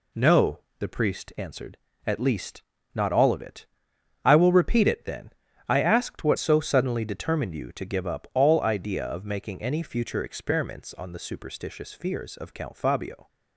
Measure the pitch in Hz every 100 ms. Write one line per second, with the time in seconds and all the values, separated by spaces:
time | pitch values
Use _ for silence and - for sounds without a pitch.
0 | _ 117 131 170 87 73 _ _ 101 -
1 | 107 90 - - 90 - 58 - _ _
2 | - 104 131 104 - - _ _ _ 113
3 | 101 90 131 85 - - _ _ _ _
4 | _ _ 123 151 180 180 165 233 156 -
5 | - 64 - _ _ _ - 135 147 226
6 | - - 151 135 - 156 - 135 131 117
7 | 110 104 - 160 107 78 60 - 92 95
8 | 90 80 - 127 143 160 107 104 104 87
9 | 62 82 104 101 - 95 117 151 165 123
10 | 117 107 67 - - 160 113 53 - -
11 | 90 85 - 87 73 - 87 - - -
12 | 180 143 - - 85 - 76 - 131 139
13 | 87 - - _ _